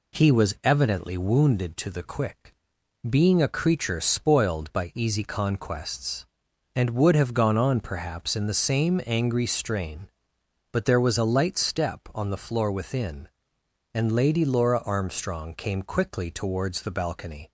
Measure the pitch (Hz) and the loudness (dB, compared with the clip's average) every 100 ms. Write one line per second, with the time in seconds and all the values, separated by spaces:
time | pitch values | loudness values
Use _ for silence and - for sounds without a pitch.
0 | _ - 156 120 101 - 123 143 127 95 | _ 2 4 6 4 2 2 4 2 0
1 | - 92 92 127 151 104 90 80 104 90 | -4 -4 0 4 4 2 -2 -6 -8 -8
2 | - - 127 - - _ _ _ _ _ | -8 -6 -6 -8 -20 _ _ _ _ _
3 | 117 131 180 180 139 - 165 165 - 87 | -2 4 6 4 2 0 0 0 -2 -2
4 | - - 151 147 101 80 76 98 87 - | 0 0 4 4 4 -2 -4 -6 -6 -4
5 | 117 104 104 - 101 98 - 78 - - | -2 -2 -4 -2 -2 -2 -6 -8 -8 -10
6 | - - - _ _ _ _ 127 123 117 | -8 -10 -14 _ _ _ _ -2 0 4
7 | 160 151 131 120 110 110 131 127 - 90 | 4 4 2 2 2 4 2 0 -2 -8
8 | 87 85 - 110 104 101 - 135 160 180 | -6 -8 -6 -4 -2 0 0 2 2 0
9 | - 117 120 120 120 - - 107 80 78 | 0 0 0 0 0 -2 -2 -4 -4 -10
10 | 98 _ _ _ _ _ _ 120 107 123 | -16 _ _ _ _ _ _ -2 2 4
11 | 123 110 113 123 175 - - - 151 80 | 4 2 2 2 0 0 -2 -2 -4 -4
12 | - - 101 98 - 113 107 98 - 131 | -12 -6 -4 -4 -4 -2 0 -2 -4 -4
13 | 101 71 71 _ _ _ _ _ _ 110 | -4 -8 -16 _ _ _ _ _ _ -2
14 | 113 117 139 160 143 123 120 120 - 101 | 0 2 2 2 2 2 2 2 0 -2
15 | 95 - - 85 80 85 110 98 95 - | -2 -4 -6 -8 -8 -8 -6 -6 -4 -4
16 | 185 - 85 - 98 92 95 90 - 92 | -2 -4 -6 -6 -4 -2 -4 -4 -6 -4
17 | 87 85 87 76 76 | -4 -6 -12 -14 -16